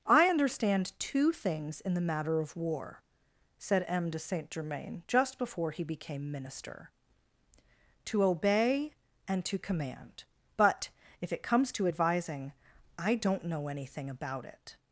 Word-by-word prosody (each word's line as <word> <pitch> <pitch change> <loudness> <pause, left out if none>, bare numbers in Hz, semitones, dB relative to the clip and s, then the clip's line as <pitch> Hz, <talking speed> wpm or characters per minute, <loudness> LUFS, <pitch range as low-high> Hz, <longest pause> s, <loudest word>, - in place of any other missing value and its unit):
"I 330 +4 +10
understand 225 - +2
two 285 +4 +3
things 155 - -4
in 190 -2 -1
the 175 - 0
matter 160 -1 0
of 155 +1 -5
war," 165 -4 -4 0.6
said 190 -2 +2
M. 175 -1 -1
de 160 - -4
Saint 160 -1 -5
Germain 155 +1 -7
just 260 +1 +4
before 180 -11 -2
he 170 +3 -5
became 145 -2 -7
minister, 135 -2 -10 1.2
"to 210 -3 +2
obey 220 - +3 0.3
and 190 -2 0
to 195 - -1
command; 160 -10 -6 0.3
but, - - +5 0.3
if - - -4
it - - -5
comes 250 +2 +4
to 195 -4 +1
advising, 165 -4 0 0.4
I 210 +8 +2
don't 195 -5 0
know 155 -3 -3
anything 140 0 -7
about 135 -1 -6
it." - - -16
170 Hz, 145 wpm, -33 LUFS, 155-205 Hz, 1.2 s, I